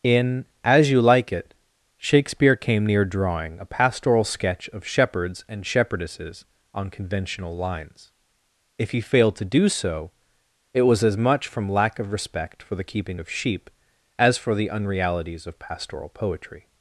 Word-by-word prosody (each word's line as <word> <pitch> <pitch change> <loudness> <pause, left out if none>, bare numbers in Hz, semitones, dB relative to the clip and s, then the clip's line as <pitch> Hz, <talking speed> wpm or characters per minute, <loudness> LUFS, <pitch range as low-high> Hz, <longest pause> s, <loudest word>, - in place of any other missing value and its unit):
In 125 +1 +2 0.2
"As 140 +5 +7
You 130 -2 +5
Like 120 0 +6
It," - - -7 0.4
Shakespeare 140 -2 +4
came 105 -4 0
near 100 -1 +3
drawing 85 -4 -4
a 100 - -13
pastoral 125 +1 +2
sketch 95 -3 -3
of - - -13
shepherds 90 +1 0
and 105 -4 -11
shepherdesses - - -3 0.3
on 100 -1 -6
conventional 95 -3 -7
lines. 90 -4 -8 0.6
If 115 - -4
he 120 - -1
failed 110 -2 +4
to 105 - -7
do 150 - +4
so, 80 - -3 0.6
it 125 -1 +3
was 120 -2 +5
as 110 -3 +3
much 130 +5 +2
from 105 -4 -6
lack 100 +3 +1
of 100 - -6
respect 105 - -7
for - - -7
the 95 - -6
keeping 95 -3 -7
of 80 - -12
sheep - - -4 0.5
as 120 0 +6
for 115 -2 -2
the 105 0 -1
unrealities 90 -5 -4
of - - -13
pastoral - - -10
poetry. - - -8
105 Hz, 160 wpm, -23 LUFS, 95-120 Hz, 0.6 s, As